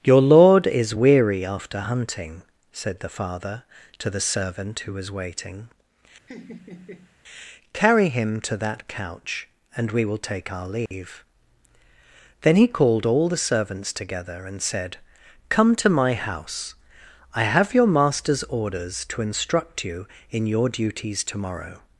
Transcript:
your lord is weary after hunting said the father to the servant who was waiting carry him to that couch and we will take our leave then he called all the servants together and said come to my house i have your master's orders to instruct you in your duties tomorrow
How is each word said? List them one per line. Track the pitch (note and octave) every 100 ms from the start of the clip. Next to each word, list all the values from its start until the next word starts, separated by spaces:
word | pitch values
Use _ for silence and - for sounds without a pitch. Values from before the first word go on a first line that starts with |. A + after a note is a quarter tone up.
your | - C3
lord | C3+ D#3 F#3 F#3+
is | F3+ B2 A2
weary | G#2+ C3 C#3 G#2+ G2
after | F#2 G2 - G2+
hunting | G2+ B2 A#2 - D#2+ E2 _ _ _
said | - G#2+ F#2
the | -
father | - F#2 F2+ G2 A2 _ - - _
to | G#2+
the | F#2+
servant | - G#2+ F#2 F2+ G2+ A2
who | -
was | G2 F#2+
waiting | G2 F#2 F2 F2+ F#2+ A#2 _ _ _ _ - _ B3 - A#3 - F3+ - - _ _ - - - - _
carry | - G#3+ A3+ F#3
him | A#2+ A2 A2
to | - G#2
that | G#2+ G#2+ -
couch | - F#2 E2+ - - - _ _ -
and | A2+
we | A#2
will | G#2+ G#2+
take | - G2 -
our | F#2 F#2
leave | A2 A#2 F#2+ F2+ - _ _ _ _ _ _ _ _ _ _ _ _
then | D#3 F3
he | A#3+
called | - B2+ A2+ A#2
all | B2+ E3+
the | F3
servants | - A#2 G#2 G2 G2
together | - F#2+ F#2 F2+ F2 F#2
and | G2
said | - G2+ F2+ - - _ - - _
come | - A3+ A3+
to | G#3
my | D#3 B2+ A2+
house | A2 E2 - - - - _ - - - - A#2
i |
have | A2 C#3 G3+ B3
your | A#3
master's | D3+ C#3+ C#3 - C#3
orders | - A#2+ G#2 F#2 F2 F#2 -
to | -
instruct | G#2+ G#2+ - E3 - - F#2+
you | E2+ G2 - _
in | A2+ A2
your | A2 B2
duties | A#2 A2 - A2 G2+
tomorrow | - G#2 F#2+ F2 E2+ F2+ _